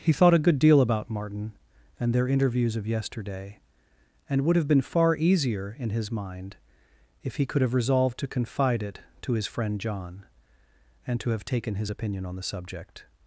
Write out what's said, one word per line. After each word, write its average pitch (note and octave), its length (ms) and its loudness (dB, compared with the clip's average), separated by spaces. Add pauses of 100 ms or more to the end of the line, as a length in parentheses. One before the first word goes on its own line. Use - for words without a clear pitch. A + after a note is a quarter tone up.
He D#3+ 100 4
thought F3 200 6
a E3+ 60 4
good D#3 180 4
deal D3+ 240 8
about A2 300 0
Martin, G#2 420 -6 (460)
and A#2+ 120 0
their B2 160 2
interviews B2 480 2
of G#2 120 -4
yesterday, G2+ 720 -6 (680)
and C3+ 160 0
would E3 120 2
have D#3+ 120 2
been C#3 140 6
far E3 340 2
easier C3 600 0
in A#2+ 140 -4
his G#2+ 200 -4
mind F#2+ 460 -8 (640)
if - 140 -8
he C#3+ 100 0
could C3 160 0
have B2 140 2
resolved C3 420 2
to C#3 100 -6
confide B2 540 -2
it G#2 200 -8 (200)
to B2+ 120 -2
his A2 120 0
friend G#2 340 -4
John, G2 460 -8 (800)
and A#2+ 140 -2
to - 100 -4
have A2 160 -4
taken A2+ 300 -2
his G2 160 -4
opinion G2 380 -4
on F2+ 100 -8
the F#2 80 -8
subject. F2+ 600 -10 (220)